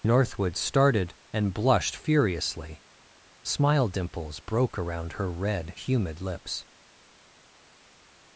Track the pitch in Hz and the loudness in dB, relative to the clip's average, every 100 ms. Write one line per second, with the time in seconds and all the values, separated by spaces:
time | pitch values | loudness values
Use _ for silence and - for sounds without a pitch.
0 | 110 123 127 - 95 87 - 139 139 113 | 4 4 2 0 -2 -2 0 4 4 4
1 | 90 - - 110 101 95 120 104 - - | -2 -6 -6 0 0 2 4 4 2 -4
2 | - 151 107 87 - - 78 80 - - | 2 4 4 0 -4 -6 -10 -14 -18 -20
3 | - - - - - - 143 147 113 95 | -20 -20 -20 -14 -8 0 2 4 2 0
4 | 87 87 78 - - 110 127 - 85 85 | -4 -4 -8 -10 -4 0 0 -2 -4 -4
5 | 85 - 95 85 101 98 80 - - 127 | -6 -4 -4 -2 -2 -2 -6 -8 -2 0
6 | 90 80 92 87 - - - _ _ _ | 0 -4 -6 -6 -8 -12 -12 _ _ _
7 | - _ _ - - - - _ - _ | -20 _ _ -20 -20 -20 -20 _ -20 _
8 | - _ - | -20 _ -20